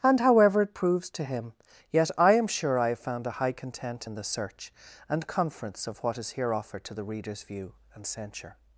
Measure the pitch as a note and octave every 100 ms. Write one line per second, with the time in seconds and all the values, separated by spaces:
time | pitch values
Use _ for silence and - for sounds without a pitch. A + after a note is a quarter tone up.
0 | C4 C4+ B3 A3+ G#3 G3+ G#3 - F3+ F3+
1 | - - C3+ B2+ A2+ _ _ _ _ D#3+
2 | D#3+ - F3 A3+ A3 - D3 B2+ A#2 A#2+
3 | - B2 A#2+ - C3 B2+ C3 - B2 A#2+
4 | A2+ G#2+ G2+ - G2 _ - _ - -
5 | - D#3 - - E3 - A2 - - G#2
6 | A#2+ A2+ A2 - A#2+ A2 G#2 G2 - G#2+
7 | G2+ A2 G#2 G#2 - G2+ F#2+ _ _ A2
8 | G2+ - G#2 - - - _